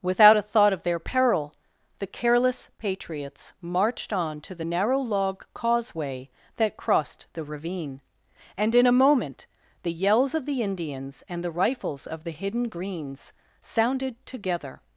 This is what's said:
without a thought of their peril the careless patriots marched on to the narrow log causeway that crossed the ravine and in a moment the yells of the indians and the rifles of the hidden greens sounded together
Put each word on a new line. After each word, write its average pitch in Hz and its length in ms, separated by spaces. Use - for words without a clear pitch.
without 208 320
a 214 80
thought 208 300
of 170 120
their 170 160
peril 220 560
the 196 100
careless 240 720
patriots 160 800
marched 190 540
on 156 260
to 175 160
the 165 80
narrow 190 380
log 196 440
causeway 160 760
that 220 200
crossed - 560
the 165 100
ravine 151 580
and 220 200
in 247 100
a 247 140
moment 262 480
the 170 100
yells 214 440
of 262 100
the 269 160
indians 151 680
and 175 160
the 175 60
rifles 175 560
of 156 160
the 165 80
hidden 202 380
greens 170 640
sounded 254 540
together 175 580